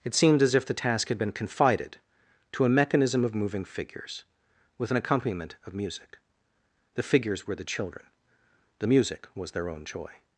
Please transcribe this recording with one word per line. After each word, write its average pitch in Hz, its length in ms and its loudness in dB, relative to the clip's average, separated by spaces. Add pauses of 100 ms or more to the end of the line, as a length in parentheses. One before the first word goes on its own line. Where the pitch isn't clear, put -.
It - 120 -6
seemed 156 260 6
as 131 140 4
if 127 100 2
the - 80 -4
task 117 360 -2
had 110 80 -2
been 104 140 -2
confided - 640 0 (560)
to 135 120 2
a 123 40 4
mechanism 135 540 2
of 113 120 -2
moving 101 300 -4
figures, - 580 -12 (540)
with 120 140 -4
an 127 60 2
accompaniment 110 580 -2 (100)
of 95 80 -14
music: 98 440 -8 (800)
the 120 80 -4
figures 110 420 0
were 98 100 -4
the 87 80 -12
children, - 420 -8 (720)
the 104 80 -2
music 123 500 2
was 90 160 -8
their 87 180 -6
own 78 160 -10
joy. 82 240 -10 (280)